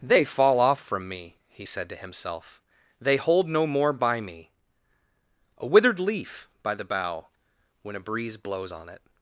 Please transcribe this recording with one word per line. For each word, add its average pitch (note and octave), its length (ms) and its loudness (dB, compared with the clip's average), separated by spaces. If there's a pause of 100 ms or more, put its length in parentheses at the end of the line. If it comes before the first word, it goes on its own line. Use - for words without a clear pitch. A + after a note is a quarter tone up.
"They C#3+ 220 4
fall C3+ 340 4
off C3 220 4
from F#2 260 -6
me," F2+ 300 -12 (100)
he G2+ 200 -16
said F#2 240 -8
to G2 60 -10
himself, F2+ 680 -12 (400)
"they C3+ 160 2
hold E3 320 2
no D#3+ 160 2
more D3 260 0
by A#2+ 300 0
me E2 280 -14 (1080)
a - 80 -8
withered G3+ 340 4
leaf F#3+ 480 -6 (140)
by G#2 120 -2
the G2+ 120 -8
bough F2+ 420 -4 (540)
when G#2 140 -10
a F#2+ 100 -10
breeze A2 320 -6
blows F#2+ 340 -6
on E2+ 200 -14
it! F2+ 120 -20 (200)